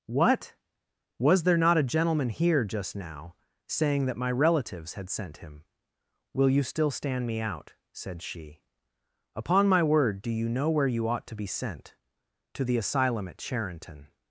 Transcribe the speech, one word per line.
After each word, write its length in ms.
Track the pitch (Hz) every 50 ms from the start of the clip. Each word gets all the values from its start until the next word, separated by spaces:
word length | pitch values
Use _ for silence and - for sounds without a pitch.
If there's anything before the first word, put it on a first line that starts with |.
| _
"What! 480 | - 117 131 160 208 254 - - - _ _ _ _ _ _ _ _ _ _ _ _ _ _
was 240 | 120 143 180 185 156
there 140 | 180 175
not 200 | 165 165 170 170
a 60 | 165 143
gentleman 460 | 123 - 156 165 170 160 151 135 120
here 360 | 104 - 165 175 165 139 117
just 300 | 95 113 104 95 - -
now, 400 | 101 90 82 78 73 78 87 - _ _ _ _ _ _
saying 400 | - - - 156 147 143 143 139
that 100 | 131 -
my 140 | - 127 123
relatives 640 | 123 123 147 165 170 147 120 - 107 85 80 - -
had 160 | 104 95 92
sent 260 | - - 101 85 76
him?" 260 | - - 78 73 76 - _ _ _ _ _ _ _ _ _ _ _ _ _ _
"Will 160 | 127 135 135
you 140 | 135 139 135
still 260 | - - - 156 147
stand 380 | 135 - - 139 131 127 123
me 120 | 117 113 110
out?" 360 | 110 110 87 73 - - - _ _ _ _
said 300 | - - 101 90 85 -
she. 400 | - - 87 78 76 76 _ _ _ _ _ _ _ _ _ _ _ _ _ _ _ _
"Upon 340 | - - - 175 196 202 202
my 140 | 190 175 165
word, 400 | 151 156 156 139 113 98 98 -
do 80 | 117
you 180 | 113 113 113 117
know 220 | 117 127 143 160
where 180 | 160 151 139 131
you 180 | 120 113 110
ought 200 | 110 117 - _
to 140 | - 113 101
be 40 | 104
sent? 480 | 98 - - 131 113 85 - - - _ _ _ _ _ _ _ _ _ _ _ _ _
To 100 | - 135
the 120 | 120 123
asylum 500 | 117 104 - - 139 131 127 120 107 98
at 100 | 90 -
Charenton. 720 | - - - 135 117 107 92 87 80 - - 76 71 73 _ _ _ _ _